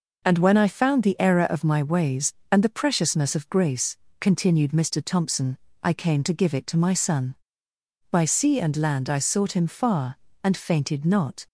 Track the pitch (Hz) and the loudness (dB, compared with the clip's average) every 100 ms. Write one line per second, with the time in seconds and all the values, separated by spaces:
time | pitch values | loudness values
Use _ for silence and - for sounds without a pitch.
0 | _ _ - 170 185 208 208 - 262 277 | _ _ 2 4 6 4 2 2 0 2
1 | 202 180 185 175 170 147 160 151 143 175 | 0 2 2 2 2 0 0 0 0 0
2 | 151 131 143 - - 202 220 - 294 - | 0 -2 -6 -8 0 2 2 -2 -2 0
3 | 165 160 143 160 - 190 170 127 - - | -2 0 -2 -4 -2 0 0 -2 -6 -8
4 | - _ 208 180 190 165 147 156 160 156 | -20 _ 0 2 2 2 2 0 -2 -4
5 | - 185 156 - 131 131 - - - 165 | -2 -2 -2 -4 -4 -6 -16 -6 -4 -2
6 | 170 147 139 160 180 139 - 165 175 180 | 0 0 0 0 0 0 -2 0 0 0
7 | - 143 131 - _ _ _ _ _ _ | -2 -2 -4 -10 _ _ _ _ _ _
8 | _ 175 160 - 294 269 165 147 156 135 | _ 0 0 0 0 0 0 0 -2 -2
9 | 131 143 - 202 202 180 170 - 247 175 | -2 -2 -2 -2 0 0 -2 -2 -2 0
10 | 127 - - - 196 185 - 160 135 143 | -4 -10 -20 -6 -2 -2 -2 -2 0 -2
11 | 160 202 139 - - | 0 0 0 -6 -20